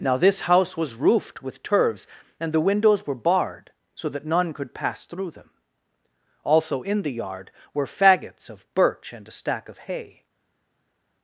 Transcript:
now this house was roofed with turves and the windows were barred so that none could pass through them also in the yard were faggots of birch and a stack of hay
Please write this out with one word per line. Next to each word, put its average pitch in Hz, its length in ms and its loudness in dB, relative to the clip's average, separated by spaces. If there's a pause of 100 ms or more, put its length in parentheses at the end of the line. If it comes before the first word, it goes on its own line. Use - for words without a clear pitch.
now 131 160 0
this 185 240 4
house 175 340 2
was 143 200 -4
roofed 170 480 0
with 131 180 -10
turves 131 460 0 (320)
and 165 120 -4
the 156 160 2
windows 208 380 2
were 127 180 -6
barred 131 460 0 (240)
so - 160 -6
that 139 160 -8
none 170 260 0
could 143 220 -10
pass 123 320 -6
through 180 240 -10
them - 220 -20 (920)
also 156 380 2
in 202 220 -2
the 143 100 -2
yard 95 380 -8 (200)
were 143 140 -2
faggots 165 640 2
of 104 240 -16
birch 165 400 2
and 107 140 -16
a 107 100 -8
stack 117 320 -6
of 104 80 -16
hay 139 460 -12 (1000)